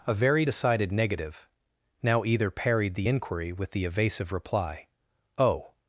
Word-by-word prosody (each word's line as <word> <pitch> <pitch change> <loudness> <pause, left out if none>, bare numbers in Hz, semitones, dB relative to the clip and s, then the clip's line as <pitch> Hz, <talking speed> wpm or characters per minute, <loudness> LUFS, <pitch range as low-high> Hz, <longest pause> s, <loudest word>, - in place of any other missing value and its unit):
a 115 - +2
very 135 +8 +3
decided 120 - +2
negative, 100 -7 -2 0.6
now 115 -1 +3
either 115 -3 +1
parried 105 -3 0
the 100 +3 -1
inquiry 90 -9 -2
with 95 +1 -7
the 100 -3 -3
evasive 100 +1 0
reply, 90 -2 -4 0.5
'Oh! - - +1
105 Hz, 145 wpm, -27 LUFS, 95-115 Hz, 0.6 s, very